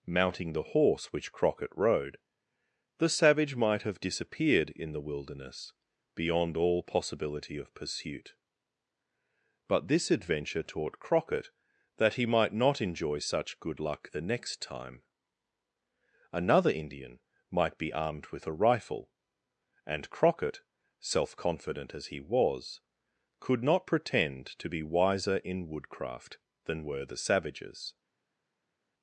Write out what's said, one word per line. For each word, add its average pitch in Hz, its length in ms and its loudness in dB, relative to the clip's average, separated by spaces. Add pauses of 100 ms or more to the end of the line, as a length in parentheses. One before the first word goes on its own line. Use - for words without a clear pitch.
Mounting 87 480 2
the 76 100 0
horse 127 500 2
which - 180 -6
Crockett - 440 0
rode, 82 420 2 (800)
the 165 120 2
savage 151 460 4
might 107 280 4
have 104 160 -4
disappeared 92 720 2
in 80 220 -8
the 76 80 -4
wilderness 71 720 -10 (420)
beyond 85 420 2
all 87 260 2
possibility 76 720 -4
of 71 180 -10
pursuit. - 600 -10 (1300)
But 85 200 2
this 156 240 2
adventure 80 520 0
taught - 360 -6
Crockett - 520 0 (460)
that 110 180 4
he 123 100 2
might 113 260 4
not 123 300 2
enjoy 82 380 -2
such - 400 -4
good 78 200 -6
luck 76 340 -4
the 78 100 -4
next 110 400 -6
time. 64 420 -12 (1300)
Another 127 380 4
Indian 71 500 -6 (320)
might 85 260 2
be 78 160 -4
armed 78 340 -4
with - 200 -10
a 80 40 -4
rifle, 95 580 0 (760)
and 76 240 -6
Crockett, - 520 0 (380)
self - 360 0
confident 76 580 -4
as 73 140 -10
he 71 140 -8
was, 76 580 0 (640)
could 123 200 0
not 160 280 2
pretend 78 600 0
to - 220 -10
be 80 140 -4
wiser 95 540 2
in 92 320 -6
woodcraft 69 680 -10 (280)
than 80 200 -4
were 69 220 -4
the 62 100 -12
savages. - 760 -2 (1080)